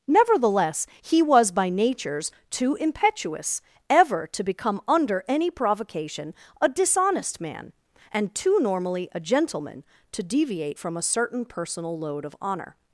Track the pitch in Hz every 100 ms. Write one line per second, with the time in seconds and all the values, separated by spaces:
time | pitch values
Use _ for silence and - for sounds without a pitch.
0 | - 349 466 415 233 196 160 - - -
1 | - 330 302 254 214 180 185 185 233 262
2 | 147 147 - _ _ - 254 294 320 -
3 | 415 415 175 156 - - _ _ _ 320
4 | 339 170 - - 190 185 226 202 - 320
5 | 277 190 - 294 349 - 220 208 220 165
6 | 151 - 151 - - _ 302 262 370 381
7 | 381 339 - - 160 - - _ _ _
8 | - 214 208 - 381 403 233 185 180 180
9 | 185 175 160 262 320 156 147 127 - _
10 | _ - 175 262 302 180 147 - 175 170
11 | - 233 233 247 240 - 170 - 165 165
12 | 156 147 143 - 196 185 - _ _